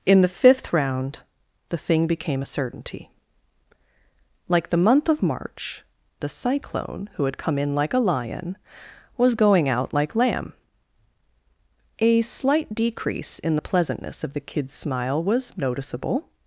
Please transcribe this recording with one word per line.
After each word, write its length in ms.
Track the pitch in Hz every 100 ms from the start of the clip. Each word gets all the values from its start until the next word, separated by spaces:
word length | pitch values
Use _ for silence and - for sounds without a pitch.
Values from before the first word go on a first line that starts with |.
In 160 | - 190
the 60 | 180
fifth 460 | - 254 262 -
round 460 | 165 139 131 135 - _ _ _ _ _
the 80 | 165
thing 300 | - 160 165
became 340 | 165 - 135
a 60 | 135
certainty. 640 | - 127 - 139 - 180 _ _ _ _ _ _ _ _ _ _ _ _ _ -
Like 220 | 175 -
the 60 | 170
month 320 | 190 277 302
of 140 | 202
March, 640 | 170 131 - - - - _ _ _ _
the 80 | 147
Cyclone, 840 | - 247 277 - - - 107 202
who 120 | - 135
had 120 | 135
come 200 | - 143
in 160 | 143
like 180 | 143 151
a 60 | 254
lion, 580 | 220 135 120 - - 190 _ - - - _ -
was 160 | 247
going 340 | 233 214 190 139
out 240 | 120 131
like 240 | 147 151 220
lamb. 380 | 247 73 104 _ _ _ _ _ _ _ _ _ _ _ _ _ _ -
A 240 | 226 233
slight 520 | 226 - 262 311 -
decrease 680 | 220 233 226 - 90 - -
in 160 | 165
the 60 | 151
pleasantness 640 | - 185 165 123 - -
of 120 | 143
the 60 | 143
Kid's 340 | - 160 135
smile 480 | - 147 127 127 147
was 360 | 170 240 254 -
noticeable. 720 | 135 123 - 151 - 226 - _